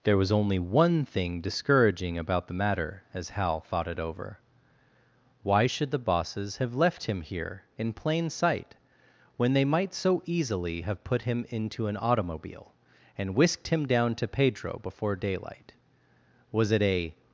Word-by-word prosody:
There 105 -1 +5
was 95 +1 +2
only 105 -2 +3
one 150 - +4
thing 90 -6 -3
discouraging 95 -4 +3
about 90 +2 -1
the 90 - -8
matter, 95 -2 -1
as - - -7
Hal 80 - -1
thought 85 0 -3
it 85 - -6
over. 80 0 -7 1.0
Why 100 +4 +5
should 130 +3 -2
the 145 - 0
bosses 100 -1 -2
have 125 -2 -2
left 170 +6 +2
him 100 -5 -3
here 90 +3 -8
in 115 0 -3
plain 160 +6 -1
sight, 170 +1 0 0.6
when 120 +2 +3
they 135 0 +5
might 170 +6 +1
so 185 -2 +1
easily 100 - -2
have 95 +1 -5
put 125 -2 -1
him 120 0 -2
into 110 -1 -4
an 105 +1 -3
automobile, 110 -9 -2 0.5
and 95 0 -4
whisked 165 +5 +4
him 160 -3 +1
down 120 -2 +3
to - - -3
Pedro 130 -8 0
before 105 -2 -3
daylight? 95 -1 -6 0.8
Was 110 0 +2
it 110 -1 +4
a 90 -5 0
105 Hz, 165 wpm, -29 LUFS, 90-130 Hz, 1.0 s, There